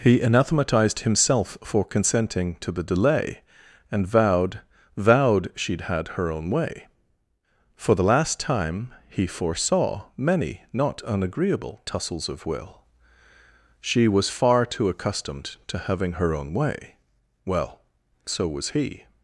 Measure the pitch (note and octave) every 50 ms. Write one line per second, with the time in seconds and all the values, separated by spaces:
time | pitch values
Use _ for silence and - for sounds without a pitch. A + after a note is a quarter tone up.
0 | - B2 A#2+ - A#2 A#2 A#2 B2 C3+ - E3+ D3+ C3+ - - A2 A2 G#2+ - -
1 | - A2+ G#2+ - - - C#3 A#2 F#2 - - - - - - G#2+ F#2 - - G#2+
2 | G2 - - A#2 A2+ G2+ - F#2 F2+ F2+ E2 - - - E2+ F2+ E2 F2 F#2+ F#2
3 | G#2 C#3 D#3 B2+ - - - - _ _ _ - - - - _ _ _ - G#2
4 | F#2+ F2+ G#2 A2+ A2 G#2 F#2 F2+ F2+ F#2+ G#2 G#2 - _ _ _ _ _ _ -
5 | G2 G#2+ A#2 C3+ C#3 B2 G#2 F#2+ E2+ - _ - - - F#2 E2 E2+ - F2+ D#2+
6 | E2 - - - F2+ E2 D#2+ D#2 D#2 F2 A2+ E3 D#3 - - - - _ _ _
7 | _ _ _ _ _ _ _ _ _ _ _ _ _ _ _ _ - - A2 E2+
8 | F2+ G2 A#2 C#3+ D#3+ - - - - - C#3 G#2+ E2+ D#2 E2+ G2+ A#2+ B2 - -
9 | _ _ - - F#2+ F2 - - F#2 E2 E2 - - - F#3 F#3 C#3 - - G2+
10 | - - _ - B2+ D#3+ F#3 F3 F#2+ C#2 - - - _ - A#2 C#3+ C#3 - -
11 | - - G#2+ G2 F#2+ F2+ - C#3 F3 G3+ E3 - - B1 - - _ - - F#2
12 | - - F2+ D#2+ - - C#2 C#2 - E2 D2+ B1 G#1 - - - _ _ _ _
13 | _ _ _ _ _ _ _ - - _ _ _ _ _ _ _ - - - B2
14 | A#2 A2 G2 G2 G2 - - - C3 B2 B2 B2 A#2+ - - - A2+ F#2+ E2+ -
15 | - B2 - - - - C#2+ C#2 C#2 - - _ _ - - F2+ - - G2 F2
16 | F#2+ F2+ E2 E2+ F2+ E2 D#2+ D2 C#2 C#2+ D#2+ A2+ D3+ C#3 - - - - _ _
17 | _ _ _ _ _ _ _ _ _ F#2+ F#2 E2+ C#2 - - _ _ _ _ _
18 | _ _ _ _ _ - - - F#2+ D#2+ D2 C#2+ C#2 - - D3+ C#3 - - -
19 | - _ _ _